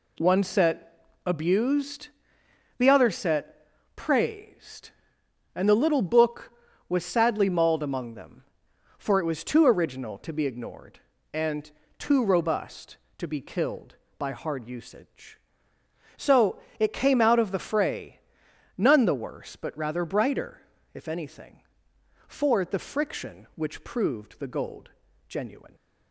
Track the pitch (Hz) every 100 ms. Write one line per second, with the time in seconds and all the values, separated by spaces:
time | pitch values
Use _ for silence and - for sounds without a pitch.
0 | _ _ 170 190 190 - 170 - - _
1 | _ _ - 156 160 196 247 285 277 -
2 | - _ _ _ _ _ _ _ 254 277
3 | 247 - 175 151 - _ _ _ _ -
4 | - 262 156 87 - - - - - _
5 | _ _ _ _ _ 175 202 214 311 294
6 | 175 240 233 - - _ _ _ _ 180
7 | - 233 233 214 202 175 165 160 143 135
8 | 120 110 82 127 _ _ _ _ _ _
9 | - 190 165 160 - 311 302 180 160 131
10 | 120 98 - 151 143 120 110 87 69 _
11 | _ _ _ 156 160 151 - _ _ _
12 | - 277 214 180 160 135 - - - -
13 | _ - 160 147 - 180 147 101 - _
14 | _ _ 139 131 160 139 117 123 - -
15 | 90 _ - - _ _ _ _ _ _
16 | _ - - 262 202 - - _ 214 -
17 | 269 254 226 233 208 190 - 214 170 110
18 | 80 _ _ _ _ _ _ - 214 294
19 | 214 135 101 71 - - 160 - 151 160
20 | 165 196 254 214 104 - _ _ _ 156
21 | 156 170 147 - - - _ _ _ _
22 | _ _ _ - 285 220 180 190 - 277
23 | 302 - 113 87 110 - 156 - - 247
24 | 190 113 107 - 131 143 120 104 - _
25 | _ _ _ 156 120 107 - _ _ _
26 | _